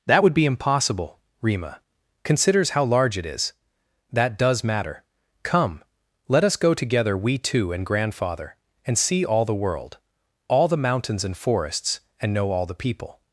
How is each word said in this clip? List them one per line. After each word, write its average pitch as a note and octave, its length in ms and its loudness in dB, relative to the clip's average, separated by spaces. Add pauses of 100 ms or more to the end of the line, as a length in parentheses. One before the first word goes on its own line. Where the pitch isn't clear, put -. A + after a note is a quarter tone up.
"That E3 180 6
would F#3+ 120 6
be D#3 120 4
impossible, C3 720 -2 (220)
Rima; F#2 400 -2 (420)
considers F#3+ 480 2
how D3 140 0
large A#2+ 320 2
it F2 80 -6
is." - 280 -6 (580)
"That A#2 260 0
does B2+ 260 2
matter. G#2 400 -4 (400)
Come, A#2+ 400 -2 (440)
let C#3+ 160 4
us G3+ 140 0
go E3+ 160 2
together A#2 440 0
we A#2 200 -2
two G#2 360 -2
and F2+ 120 -4
grandfather G2 720 -4 (300)
and A#2+ 120 0
see F3+ 280 0
all A2 200 2
the A2 100 -2
world; E2+ 420 -4 (500)
all C#3 200 4
the E3 100 2
mountains B2 480 -2
and F#2 120 -4
forests, - 600 -2 (220)
and G#2+ 120 -2
know G2+ 180 0
all F2+ 140 -2
the F2 100 -10
people." - 440 -8 (140)